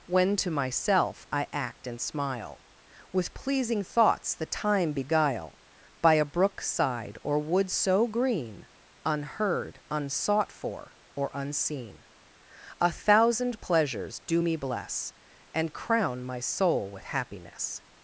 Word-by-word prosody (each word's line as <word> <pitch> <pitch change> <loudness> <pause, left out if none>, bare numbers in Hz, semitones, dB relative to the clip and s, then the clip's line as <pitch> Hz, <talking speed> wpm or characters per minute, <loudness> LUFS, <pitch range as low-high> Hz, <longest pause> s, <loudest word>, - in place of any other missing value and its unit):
When 185 +2 +3
to 185 -2 +1
myself 145 +7 +1
I 145 0 0
act 135 -5 -5
and 120 -1 -7
smile, 135 -6 -4 0.5
With 185 -1 -1
pleasing 250 -6 -1
thoughts 225 +4 +3
the 160 - -4
time 190 -4 +1
beguile, 140 - 0 0.4
By 165 -1 +8
a 155 -1 +4
brook 180 +7 +1
side 120 -5 -1
or 145 0 +1
wood 185 +6 +1
so 195 +4 +3
green, 215 - -2 0.4
Unheard, 155 +6 -2
unsought 150 +8 +1
for, - - -9 0.2
or 140 0 -2
unseen, 140 -4 -3 0.7
A 175 - +4
thousand 230 +4 +4
pleasures 155 - 0
do 170 0 +1
me 170 -1 +1
bless, 135 -4 -4 0.4
And 160 -1 -1
crown 200 - 0
my 125 -1 -6
soul 145 - +1
with 100 -1 -13
happiness. 100 -10 -5
155 Hz, 125 wpm, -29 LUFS, 135-195 Hz, 0.7 s, By